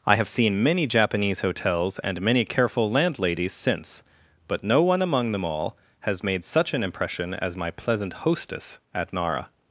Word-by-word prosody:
I 105 - +7
have 105 -1 +3
seen 105 -4 +2
many 165 +1 +4
Japanese 105 -4 +2
hotels 90 0 -1
and 90 -2 -3
many 115 +3 +4
careful 120 -3 +2
landladies 95 - +1
since, - - -2 0.4
but - - -3
no 110 +9 +5
one 185 +2 +4
among 125 -10 +1
them 95 -3 -2
all 75 -2 -3 0.2
has 100 -3 -2
made 95 -4 -1
such - - +1
an - - 0
impression 90 +1 -3
as 95 -3 -4
my 85 -2 -3
pleasant 105 -2 -2
hostess 170 - -3
at - - -4
Nara. - - -2
105 Hz, 175 wpm, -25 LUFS, 95-125 Hz, 0.4 s, I